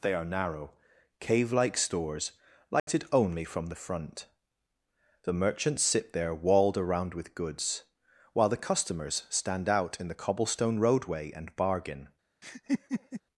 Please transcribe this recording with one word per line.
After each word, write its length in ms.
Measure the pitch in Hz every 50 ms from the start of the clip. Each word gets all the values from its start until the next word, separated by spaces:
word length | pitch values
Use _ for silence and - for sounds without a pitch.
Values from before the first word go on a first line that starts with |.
They 120 | - 101 92
are 100 | 85 82
narrow, 460 | 85 90 95 95 87 78 78 73 71 - _ _ _ _ _ _ _ _ _
cave 340 | - - 113 117 120 117 123
like 240 | 127 123 113 -
stores 560 | - - - - 87 82 76 76 76 - - - _ _ - - _ _ _
lighted 340 | - 147 - - - 156 - -
only 320 | - 131 110 90 85 82 82
from 240 | - - 87 82
the 80 | 85 82
front. 520 | - - - 92 85 78 71 - - - _ _ _ _ _ _ _ _ _ _ _ _ _ _ _ _ _ _ _ _
The 100 | 92 90
merchants 500 | 87 95 104 - - - 151 - - -
sit 300 | - - 113 - - -
there 200 | 85 85 82 82
walled 440 | 78 82 90 98 98 98 101 95
around 360 | 101 92 87 90 90 92 90 85
with 220 | 85 82 - _
goods, 480 | - 87 80 76 76 - - - - - _ _ _ _ _ _ _ - _ _
while 160 | 113 110 104
the 80 | 120
customers 680 | - - - 196 - - - 92 82 76 73 - - - -
stand 400 | - - - 101 95 92 90 101
out 300 | 104 101 92 85 - -
in 80 | 95
the 80 | 85 85
cobblestone 640 | - - - 98 110 113 - - - 120 113 113 104
roadway 520 | 110 117 131 131 - - 82 78 78 76 -
and 220 | 80 85 - _
bargain. 560 | - 92 95 95 90 - - 71 69 69 - _ _ _ _ _ _ - - - 254 _ - 277 - _ _ 269 - _ _ 262 202 _ _ _